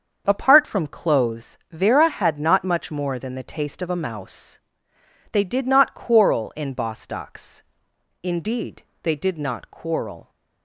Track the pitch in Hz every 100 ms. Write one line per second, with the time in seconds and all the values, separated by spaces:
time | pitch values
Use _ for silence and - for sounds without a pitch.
0 | _ _ - 202 - 294 - 196 151 -
1 | 170 147 120 113 - - _ 160 196 262
2 | 330 - 180 147 156 185 185 170 - 147
3 | 143 127 131 127 127 - 147 - 175 180
4 | 139 107 95 - - - _ _ _ _
5 | _ _ _ 208 190 254 247 269 - -
6 | - 226 190 123 110 - 143 131 117 110
7 | - 101 76 - - - _ _ _ _
8 | _ _ 180 175 160 240 127 - _ _
9 | 165 151 185 160 143 117 - - 165 156
10 | 110 85 - _ _ _